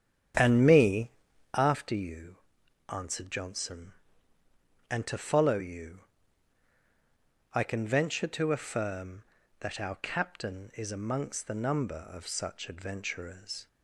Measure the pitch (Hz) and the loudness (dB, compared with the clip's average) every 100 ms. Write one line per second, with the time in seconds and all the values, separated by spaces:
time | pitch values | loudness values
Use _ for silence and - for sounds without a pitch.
0 | _ _ _ - 123 120 135 160 107 101 | _ _ _ 4 6 8 10 10 10 4
1 | 120 _ _ _ _ - 143 139 - 107 | -4 _ _ _ _ 2 2 2 -2 -4
2 | 90 80 82 95 _ _ _ _ - 98 | -4 -10 -16 -20 _ _ _ _ -10 -8
3 | 90 - 92 - 92 101 - 85 87 - | -6 -8 -6 -8 -6 -8 -10 -10 -16 -20
4 | _ _ _ _ _ _ _ _ _ 117 | _ _ _ _ _ _ _ _ _ -4
5 | - 110 - 151 156 104 92 87 82 92 | -4 -6 2 4 4 2 -4 -10 -12 -16
6 | _ _ _ _ _ _ _ _ _ _ | _ _ _ _ _ _ _ _ _ _
7 | _ _ _ _ _ 123 110 113 107 135 | _ _ _ _ _ -2 -2 -2 2 2
8 | 160 - 165 - 156 147 - 117 104 95 | 0 -2 -6 -2 -2 -2 -4 -4 -4 -6
9 | 92 95 _ _ _ _ 104 - 98 98 | -10 -14 _ _ _ _ -8 -6 -8 -8
10 | - - 175 - 104 92 98 - 104 101 | -6 -4 -4 -6 -10 -10 -14 -10 -8 -6
11 | 107 131 143 - - 107 123 147 113 78 | -4 -4 -4 -8 -8 -4 -2 -2 -2 -8
12 | - 90 - - 92 - - 87 95 98 | -12 -14 -8 -6 -6 -8 -14 -10 -10 -8
13 | 98 - 87 92 101 - - _ | -8 -8 -12 -14 -14 -14 -14 _